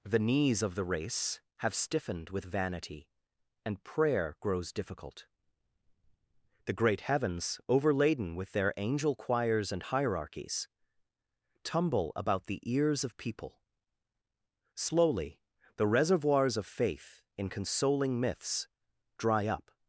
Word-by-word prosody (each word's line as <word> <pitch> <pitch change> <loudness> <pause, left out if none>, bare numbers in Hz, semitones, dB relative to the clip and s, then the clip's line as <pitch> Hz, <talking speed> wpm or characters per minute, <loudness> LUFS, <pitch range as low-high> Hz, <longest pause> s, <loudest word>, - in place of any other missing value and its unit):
The 115 +2 +2
knees 120 -1 +3
of 105 -4 -1
the 100 - -2
race 90 -3 -2 0.2
have - - -1
stiffened 90 - -2
with 100 0 -4
vanity 90 -5 -5 0.6
and 100 -3 -5
prayer 150 - +1
grows 90 -5 -2
difficult. - - -10 1.4
The - - -2
great 115 -3 +3
Heavens 90 - -1
overladen 140 - +4
with 95 +2 -8
their 100 -1 +2
angel 145 +8 +1
choirs 115 -6 0
and 90 - -5
hierarchies 130 -1 -2 0.9
tumble 165 +1 0
about 100 -3 -1
the 100 - -6
ears 140 +3 +2
of 120 -5 -7
people. - - -9 1.1
Slowly 165 -2 +1 0.3
the 105 - +2
reservoirs 140 - +4
of 105 -4 -3
faith - - -4
in 100 -1 -4
consoling 135 - +1
myths 120 -5 -2 0.5
dry 110 -2 +2
up. 110 - -4
110 Hz, 120 wpm, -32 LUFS, 95-140 Hz, 1.4 s, overladen